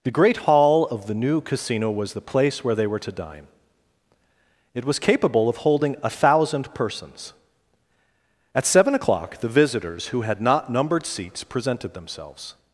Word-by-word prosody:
The 130 - -3
great 220 - +4
hall 150 +1 +5
of 115 -5 -8
the 105 - -6
new 135 +9 -1
Casino 120 -6 -3
was 105 0 -5
the - - -9
place 135 +1 0
where 120 -3 0
they 110 -1 0
were 105 +1 -4
to - - -9
dine. 75 -5 -13 1.3
It 120 +1 -7
was 145 +1 -1
capable 115 -4 +2
of 120 -1 -1
holding 150 0 +1
a 110 - -2
thousand 150 +3 +2
persons. - - -8 1.2
At - - 0
seven 195 +9 +6
o'clock 270 - -2
the 120 - -3
visitors 115 - +1
who 125 -1 -3
had 105 -2 -4
not 125 +2 +1
numbered 155 +7 -1
seats 95 -2 -7
presented 125 -1 -5
themselves. 85 -3 -13
125 Hz, 165 wpm, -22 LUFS, 110-145 Hz, 1.3 s, seven